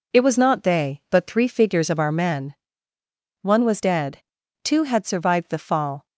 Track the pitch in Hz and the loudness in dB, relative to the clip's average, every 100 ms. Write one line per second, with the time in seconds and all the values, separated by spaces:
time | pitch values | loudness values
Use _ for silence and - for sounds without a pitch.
0 | _ 247 262 240 262 254 185 170 143 143 | _ 2 4 2 2 2 0 0 -2 -8
1 | _ 185 - 226 247 - 220 175 160 160 | _ 0 0 -2 -2 0 0 2 0 -2
2 | 151 160 180 143 139 - _ _ _ _ | 0 -2 -2 -4 -8 -16 _ _ _ _
3 | _ _ _ _ 190 214 240 208 196 170 | _ _ _ _ 0 2 2 0 -2 -2
4 | 143 - _ _ _ _ - 302 294 233 | -4 -10 _ _ _ _ -2 -2 0 -2
5 | - 185 180 175 - 156 - 160 147 139 | -2 -2 0 -2 -2 -10 -4 -4 -2 -8
6 | _ | _